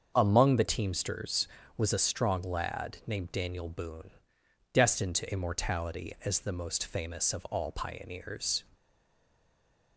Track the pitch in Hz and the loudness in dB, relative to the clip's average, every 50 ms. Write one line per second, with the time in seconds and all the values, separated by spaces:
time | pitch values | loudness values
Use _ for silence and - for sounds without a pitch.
0 | _ _ _ 123 107 101 101 117 135 139 131 113 104 - - - 107 95 90 - | _ _ _ 4 6 8 8 8 8 8 8 4 4 2 2 0 0 -2 -2 -2
1 | - - - - - - - - - - - - - - - - 110 104 110 98 | -2 -4 -4 -4 -6 -4 -4 -4 -4 -4 -8 -20 -20 -14 -2 0 0 2 2 2
2 | - - - - 127 104 95 90 92 92 87 85 87 87 85 - - - - - | 2 0 0 2 2 2 2 2 0 -2 -2 -2 -2 -2 -2 -4 -6 -8 -10 -10
3 | - - 107 98 90 87 - 101 90 90 90 90 87 82 82 - 87 82 78 80 | -6 -4 -4 -4 -4 -4 -2 -2 -2 -2 -4 -4 -6 -6 -6 -6 -6 -6 -8 -10
4 | - - - - _ _ _ _ _ _ _ _ _ _ - 127 127 - - - | -14 -16 -20 -20 _ _ _ _ _ _ _ _ _ _ 6 6 6 6 4 0
5 | 98 92 87 - - - 101 98 90 85 85 - - - 95 85 85 85 82 90 | 0 0 0 -2 -2 -2 -4 -4 -2 -2 -2 -2 -2 0 -2 -2 -2 -4 -6 -6
6 | 90 - - - - 104 98 - - 104 90 90 85 82 - - - - - 95 | -8 -10 -12 -6 -4 -4 -4 -2 -2 -4 -4 -4 -6 -4 -4 -4 -6 -4 -6 -8
7 | 82 82 85 80 - - - 92 - - - 95 78 76 - - - 87 82 80 | -6 -6 -6 -4 -4 -2 -4 -4 -6 -4 -4 -4 -4 -4 -4 -6 -6 -6 -6 -10
8 | - - 90 90 - - 104 - - - - - - - - _ _ _ _ _ | -10 -10 -10 -10 -8 -10 -10 -6 -4 -4 -4 -4 -4 -8 -20 _ _ _ _ _
9 | _ _ _ _ _ _ _ _ _ _ _ _ _ _ _ _ _ _ _ | _ _ _ _ _ _ _ _ _ _ _ _ _ _ _ _ _ _ _